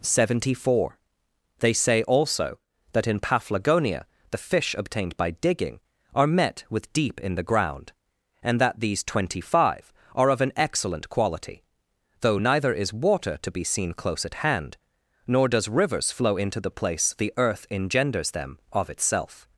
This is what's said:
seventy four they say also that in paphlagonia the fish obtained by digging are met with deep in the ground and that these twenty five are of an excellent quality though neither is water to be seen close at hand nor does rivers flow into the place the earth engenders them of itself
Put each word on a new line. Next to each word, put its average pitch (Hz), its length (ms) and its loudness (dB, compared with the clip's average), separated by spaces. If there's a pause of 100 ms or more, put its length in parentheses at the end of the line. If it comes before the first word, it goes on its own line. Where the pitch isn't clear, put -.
seventy 120 600 0
four 117 340 2 (640)
they 117 140 4
say 113 300 4
also 127 540 0 (360)
that 110 140 2
in 104 120 0
paphlagonia 117 840 0 (260)
the - 80 -4
fish - 360 0
obtained 98 400 -6
by 87 160 0
digging 85 480 -2 (360)
are 139 120 4
met 165 440 0
with 110 200 -4
deep - 300 -2
in 95 140 -2
the 87 80 -2
ground 85 480 -2 (500)
and 120 180 0
that 123 200 2
these 107 240 -2
twenty 92 540 -2
five 135 360 2 (220)
are 131 140 4
of 131 120 0
an 135 140 0
excellent 95 540 -2
quality - 540 -2 (580)
though 107 180 2
neither 127 360 2
is 101 200 -2
water 123 480 0
to 92 100 -6
be 87 140 -6
seen 87 280 -2
close - 320 -4
at - 100 -8
hand 107 420 -2 (500)
nor 127 220 4
does 113 180 2
rivers 127 460 0
flow 107 240 2
into 101 240 -2
the 95 100 -4
place - 480 -2
the 107 180 -2
earth 117 320 0
engenders 101 640 0
them 69 260 -8 (140)
of 95 180 0
itself - 580 -4 (100)